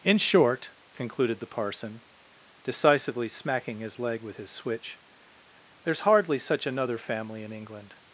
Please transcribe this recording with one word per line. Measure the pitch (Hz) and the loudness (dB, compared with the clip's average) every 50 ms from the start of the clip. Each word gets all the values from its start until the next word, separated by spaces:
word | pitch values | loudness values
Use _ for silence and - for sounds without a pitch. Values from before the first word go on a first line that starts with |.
| - | 4
"In | 180 208 | 4 4
short," | 208 - - - 185 143 120 127 - - - - - - - - | 4 4 6 8 8 8 6 4 0 -6 -16 -18 -20 -20 -20 -8
concluded | - 123 113 - - 131 113 113 104 | -8 -6 -6 0 0 2 2 2 -2
the | 117 | -6
parson, | - - 120 107 101 98 - - 107 107 113 - - - - - - - - - - - - - | -8 -4 -4 -4 -4 -4 -6 -8 -10 -10 -14 -18 -20 -20 -20 -20 -20 -20 -20 -20 -20 -20 -8 -6
decisively | 131 120 - - 151 147 139 - - 110 120 117 110 | -4 -2 4 6 6 6 6 2 -2 -2 -4 -4 -2
smacking | - - - 151 131 123 - - 113 107 | -4 -4 -2 -2 -2 -2 -2 -6 -8 -8
his | 110 110 - - | -8 -10 -6 -4
leg | 120 120 117 113 | -4 -4 -4 -4
with | 113 107 95 - | -6 -10 -10 -8
his | 104 95 | -6 -6
switch, | - - - 127 113 113 - - - - - - - - - - - - - - - - - - - - | -6 -6 -4 -4 -4 -4 -6 -14 -16 -16 -20 -20 -20 -20 -20 -20 -20 -20 -20 -20 -20 -20 -20 -20 -20 -6
"there's | - 170 160 - | -4 -2 -2 2
hardly | - 202 220 214 190 170 147 127 | 4 6 6 6 6 2 -2 -2
such | - - 156 139 - | 2 0 0 0 0
another | 143 127 135 131 120 117 | -4 -2 -2 -2 -2 -4
family | 110 - - 117 110 110 110 110 110 | -6 -4 -4 -4 -4 -4 -8 -10 -12
in | 107 107 | -12 -12
England." | 110 107 107 104 104 104 101 98 - - - - | -12 -12 -12 -14 -14 -16 -16 -18 -20 -20 -20 -20